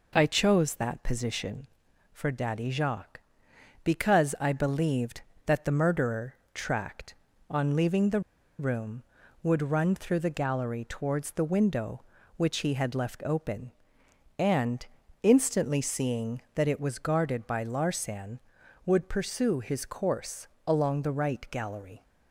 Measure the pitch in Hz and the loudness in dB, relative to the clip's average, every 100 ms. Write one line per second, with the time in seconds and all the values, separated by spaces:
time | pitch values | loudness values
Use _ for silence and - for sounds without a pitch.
0 | _ 165 151 - 202 196 156 - 120 - | _ 2 4 4 6 6 4 0 -4 -2
1 | - 120 117 - - 117 143 _ _ _ | -2 0 -2 -4 -6 -8 -14 _ _ _
2 | _ - 151 127 120 110 120 131 147 107 | _ -4 -4 -2 -4 -2 -4 -2 -2 -2
3 | - - _ _ _ - - - - 165 | -10 -20 _ _ _ -20 -20 -4 -2 0
4 | 208 190 143 - 143 139 143 139 165 131 | 6 6 4 0 -2 0 0 2 2 2
5 | 120 - - - - 151 - 143 165 165 | -2 -6 -18 -10 0 0 2 2 2 2
6 | 123 113 123 - _ - - 120 - - | 0 -2 -6 -12 _ -10 -2 -2 -4 -14
7 | - - _ _ _ 147 143 147 170 196 | -20 -20 _ _ _ 0 2 2 2 4
8 | 202 208 180 _ _ - 135 120 110 117 | 2 2 -4 _ _ -4 -2 -2 -4 -10
9 | - _ - _ 165 160 143 156 170 190 | -14 _ -20 _ 0 0 2 2 2 0
10 | - 175 165 147 139 131 123 117 117 - | 0 0 0 -2 -2 0 -2 -4 -8 -6
11 | 143 147 - - 156 190 214 143 110 120 | -2 -2 -4 -2 0 2 2 2 -6 -10
12 | - - - - 165 - 151 135 131 131 | -16 -20 -20 -2 -2 0 -2 0 0 0
13 | 123 - - 156 - 107 120 _ _ _ | -4 -4 -4 -2 -2 -8 -10 _ _ _
14 | _ _ _ - 190 170 120 123 - - | _ _ _ -2 2 2 0 -4 -8 -20
15 | - - 196 262 - 196 147 143 - - | -20 0 6 6 6 -2 0 -2 -2 -2
16 | 131 117 113 123 _ - 147 139 143 127 | -2 -2 -4 -6 _ -2 0 0 -4 -4
17 | - 160 160 123 110 117 113 131 170 - | 0 0 0 -4 -2 -4 -2 -2 -2 -2
18 | - 101 98 123 - _ - - - 185 | -6 -8 -10 -14 -16 _ -20 -10 2 2
19 | - 202 185 - 247 143 113 139 - - | 2 -4 -4 -2 0 0 -2 -6 -6 -2
20 | 190 123 - - - _ - 156 143 143 | -2 -2 -6 -14 -16 _ 0 2 2 0
21 | 147 139 147 123 - 127 110 104 98 92 | -2 0 -2 -2 -6 -8 -6 -8 -12 -20
22 | _ _ _ | _ _ _